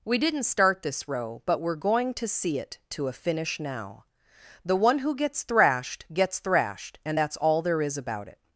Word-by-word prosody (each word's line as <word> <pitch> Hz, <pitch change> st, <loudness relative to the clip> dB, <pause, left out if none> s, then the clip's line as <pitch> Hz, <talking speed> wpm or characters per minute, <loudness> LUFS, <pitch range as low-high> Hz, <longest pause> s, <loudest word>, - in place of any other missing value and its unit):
We 240 Hz, +2 st, +2 dB
didn't 300 Hz, 0 st, +1 dB
start 190 Hz, -3 st, +4 dB
this 145 Hz, -2 st, -5 dB
row, 120 Hz, -4 st, -6 dB
but -, -, +1 dB
we're 170 Hz, 0 st, -2 dB
going 230 Hz, +10 st, +1 dB
to 230 Hz, -, -4 dB
see 175 Hz, -7 st, -1 dB
it -, -, -9 dB
to 145 Hz, -4 st, -4 dB
a 130 Hz, -, -4 dB
finish 160 Hz, +4 st, -3 dB
now. 120 Hz, -10 st, -8 dB, 0.6 s
The 185 Hz, +2 st, +2 dB
one 235 Hz, +8 st, +5 dB
who 295 Hz, +2 st, -2 dB
gets 290 Hz, +1 st, -2 dB
thrashed 130 Hz, -, +3 dB
gets 185 Hz, +2 st, +1 dB
thrashed, 115 Hz, -, 0 dB
and 155 Hz, +1 st, -1 dB
that's 150 Hz, -1 st, 0 dB
all 155 Hz, +1 st, +3 dB
there 165 Hz, -2 st, 0 dB
is 145 Hz, -1 st, -2 dB
about 110 Hz, -7 st, -6 dB
it." -, -, -20 dB
165 Hz, 205 wpm, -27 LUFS, 140-220 Hz, 0.6 s, one